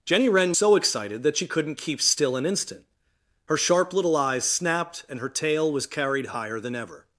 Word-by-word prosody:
Jenny 255 Hz, 0 st, +3 dB
Wren 185 Hz, -4 st, +3 dB
so 210 Hz, +4 st, +6 dB
excited 105 Hz, +2 st, -1 dB
that 150 Hz, 0 st, +1 dB
she 185 Hz, -, 0 dB
couldn't 155 Hz, -3 st, -3 dB
keep 155 Hz, -6 st, -6 dB
still 145 Hz, -6 st, +4 dB
an 130 Hz, +4 st, -3 dB
instant. 190 Hz, +2 st, -3 dB, 0.6 s
Her 155 Hz, -, 0 dB
sharp 180 Hz, +3 st, +2 dB
little 180 Hz, -4 st, +1 dB
eyes 135 Hz, -3 st, 0 dB
snapped 170 Hz, +4 st, 0 dB
and 130 Hz, -3 st, -11 dB
her 135 Hz, -, -5 dB
tail 155 Hz, +1 st, 0 dB
was 135 Hz, -3 st, -2 dB
carried 140 Hz, -2 st, -3 dB
higher 110 Hz, 0 st, -7 dB
than 125 Hz, +1 st, -8 dB
ever. 115 Hz, -6 st, -12 dB
155 Hz, 200 wpm, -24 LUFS, 130-175 Hz, 0.6 s, so